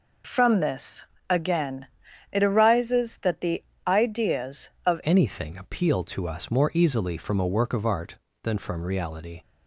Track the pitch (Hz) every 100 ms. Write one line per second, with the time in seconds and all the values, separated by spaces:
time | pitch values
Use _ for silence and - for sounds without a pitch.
0 | _ _ - - 240 208 151 131 - -
1 | - _ _ 175 165 170 143 135 135 _
2 | - - _ 196 196 202 220 240 233 247
3 | 233 - 185 170 175 165 _ _ - 196
4 | 233 214 214 139 127 139 - _ 180 165
5 | - 185 117 - 80 92 - - 180 104
6 | 87 - 87 82 - 120 147 165 170 120
7 | 90 82 - 101 92 101 117 113 107 87
8 | 85 - _ _ - 107 - 85 87 95
9 | 85 80 82 82 _ _